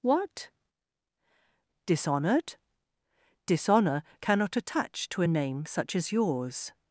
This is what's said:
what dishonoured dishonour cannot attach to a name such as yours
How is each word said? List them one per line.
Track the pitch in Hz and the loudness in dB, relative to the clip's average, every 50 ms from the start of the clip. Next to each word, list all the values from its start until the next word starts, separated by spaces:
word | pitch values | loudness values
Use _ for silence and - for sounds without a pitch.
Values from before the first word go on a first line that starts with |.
what | - 240 277 349 403 - _ - - - _ _ _ _ _ _ _ _ _ _ _ _ _ _ _ _ _ _ _ _ _ _ _ _ _ _ _ | 4 4 2 2 2 -2 _ -16 -16 -16 _ _ _ _ _ _ _ _ _ _ _ _ _ _ _ _ _ _ _ _ _ _ _ _ _ _ _
dishonoured | - 175 - - 156 143 143 143 175 233 320 - - - _ _ _ _ _ _ _ _ _ _ _ _ _ _ _ _ _ _ | -2 -2 0 0 -2 0 0 2 2 2 2 0 -4 -18 _ _ _ _ _ _ _ _ _ _ _ _ _ _ _ _ _ _
dishonour | - 180 156 - - 202 226 208 160 139 147 - - - _ | 0 0 2 4 4 4 6 4 4 0 -2 -4 -8 -20 _
cannot | - - 208 202 208 196 - | 0 2 2 2 2 0 -2
attach | 247 - - - 320 - - - - - - | -4 -6 -2 -2 -2 -2 -2 -8 -10 -10 -6
to | - - | -2 0
a | 175 | 2
name | 165 165 156 143 135 131 139 156 | 2 2 2 0 -2 -4 -6 -8
such | - - - - - - | -6 -4 -6 -4 -2 -4
as | 185 165 - | -4 -4 -2
yours | 208 226 226 180 139 123 123 127 123 - - - _ _ _ _ | -2 0 0 0 0 -2 -4 -6 -8 -10 -14 -14 _ _ _ _